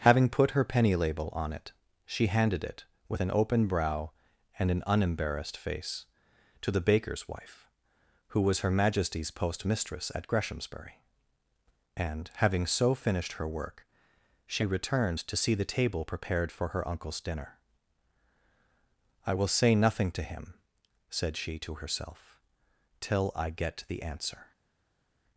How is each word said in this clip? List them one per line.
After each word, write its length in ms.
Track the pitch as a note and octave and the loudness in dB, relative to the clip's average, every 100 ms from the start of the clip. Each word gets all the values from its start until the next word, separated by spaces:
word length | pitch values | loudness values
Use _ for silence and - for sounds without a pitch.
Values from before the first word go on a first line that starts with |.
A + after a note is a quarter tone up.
Having 280 | A#2+ B2 B2+ | 8 8 6
put 220 | - C3+ | 4 4
her 120 | C#3 | 4
penny 320 | B2 B2 A2+ | 2 4 4
label 340 | F2 D#2+ D#2 D#2 | 4 2 0 -4
on 220 | D#2+ D2+ | -4 -4
it, 200 | - - _ _ _ - | -6 -12 _ _ _ -14
she 180 | - | 0
handed 380 | A2 A2 A2 F2 | 2 4 2 2
it, 220 | - - - _ _ | -4 -10 -20 _ _
with 140 | F#2 | -2
an 140 | F2+ | 2
open 340 | G2+ A2 A#2 G#2+ | 2 2 2 2
brow 460 | F2+ D#2 D2+ D#2 _ _ _ _ - | 2 2 -2 -6 _ _ _ _ -2
and 140 | F#2 | 0
an 100 | F2+ F#2+ | 2 2
unembarrassed 720 | G#2 F#2 E2 D2+ D2 D2+ - | 2 2 0 -2 -4 -8 -10
face, 480 | E2 D#2 - - - _ _ _ _ _ | -8 -6 -8 -12 -14 _ _ _ _ _
to 100 | - | -2
the 160 | F#2+ F2+ | 2 4
baker's 400 | G#2+ - - - | 4 2 -8 -8
wife, 400 | - - - _ _ _ _ _ _ _ | -12 -12 -20 _ _ _ _ _ _ _
who 120 | G#2+ | 2
was 200 | G2 F#2 | 2 2
Her 100 | G2 | 2
Majesty's 580 | F#2+ G#2 G2+ F2+ E2+ D#2 | 4 4 2 -2 -4 -8
postmistress 800 | - F2 - F#2+ G#2+ - - - | -2 -2 -2 -2 -2 -2 -8 -6
at 140 | - - | -8 -2
Greshamsbury; 760 | A2 - - - - - - _ _ _ _ _ _ _ _ _ - | -2 -2 -8 -10 -14 -14 -20 _ _ _ _ _ _ _ _ _ -6
and, 340 | E2+ D#2 E2 - | -4 -4 -10 0
having 280 | G#2+ F#2 | 2 2
so 300 | F2 - B2 | 0 2 2
finished 380 | C3 A#2 F#2 - | 2 0 0 -2
her 140 | - D#2+ | -6 -6
work, 380 | D#2 D2 - _ _ _ _ _ _ _ | -6 -8 -12 _ _ _ _ _ _ _
she 180 | - | -2
returned 540 | G#2+ F#2+ - C3+ G#2 E2 | 0 0 0 0 0 -2
to 180 | - G#2 | -4 -4
see 200 | - G#2 | 0 0
the 100 | G2 | 0
table 400 | - B2 E2+ D#2 | 0 0 0 -6
prepared 460 | F2+ - F2+ E2+ | -8 -2 -2 -2
for 160 | - F2 | -4 -4
her 200 | F2+ E2 | -2 -4
uncle's 320 | E2+ D#2+ - | -6 -6 -8
dinner. 380 | - D#2 C#2 - _ _ _ _ _ _ _ _ _ _ _ _ _ _ _ _ - | -6 -6 -8 -16 _ _ _ _ _ _ _ _ _ _ _ _ _ _ _ _ -4
"I 80 | |
will 160 | F#2+ G2 | 0 0
say 260 | - A#2+ | 4 4
nothing 380 | A2 A2 - F#2+ | 6 4 2 -4
to 100 | - | -4
him," 380 | D2+ D#2 - - _ _ _ _ _ | -8 -10 -14 -20 _ _ _ _ _
said 300 | - E2 D#2 | -4 -4 -4
she 200 | - D#2 | -8 -8
to 160 | - D2+ | -10 -10
herself, 680 | - - D2+ - - _ _ _ _ _ _ _ | -8 -8 -8 -14 -20 _ _ _ _ _ _ _
"till 320 | - G2+ F#2+ | -2 0 0
I 140 | - D#2+ | -2 -6
get 380 | D#2+ E2 - - | -4 -6 -6 -10
the 140 | - | -8
answer. 440 | D#2+ C#2+ - - - _ _ _ _ _ _ _ _ | -6 -8 -10 -12 -20 _ _ _ _ _ _ _ _